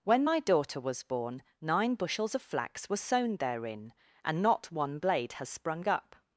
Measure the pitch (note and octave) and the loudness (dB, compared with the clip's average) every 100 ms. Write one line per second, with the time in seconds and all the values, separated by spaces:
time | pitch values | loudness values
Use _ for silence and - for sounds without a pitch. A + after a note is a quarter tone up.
0 | - B3 C#4+ D#4+ - E3 C#3+ C#3+ B2+ B2+ | 4 4 6 2 4 4 4 -4 -4 -6
1 | - B2+ A#2+ B2+ - _ D#3 E3+ A#3 B3 | -2 -2 -2 -6 -12 _ 0 2 2 0
2 | F3 - G#3+ C4 - C#3+ A#2 - - G3+ | -2 -2 -2 -4 -4 -4 -4 -10 -6 -6
3 | - B3 A#3+ G3 C3 A#2+ A2+ A2 A2 _ | 0 0 0 -2 -2 -2 -6 -8 -12 _
4 | _ _ - D#3+ G#3 - - D#3+ C#3+ D3 | _ _ -4 2 4 2 0 -2 -2 0
5 | F#3 D#3+ A#2+ - C3 - E3 D#3+ G3 F#3 | 0 0 -2 -8 -10 -6 -6 -4 0 -2
6 | _ - _ | _ -20 _